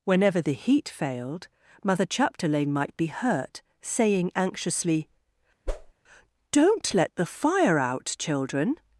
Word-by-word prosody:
Whenever 190 -1 +3
the 155 -2 -1
heat 270 - +1
failed, 130 +6 -7 0.4
mother 190 -1 +1
Chapdelaine 155 - 0
might 145 0 -2
be 165 - 0
hurt 235 +11 -3 0.2
saying 200 -7 +1
anxiously. 175 -4 -1 1.4
"Don't 345 - +4
let 195 - +2
the 180 - -1
fire 300 - +2
out, 130 -1 -2
children." 145 - -2
180 Hz, 115 wpm, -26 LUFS, 150-235 Hz, 1.4 s, Don't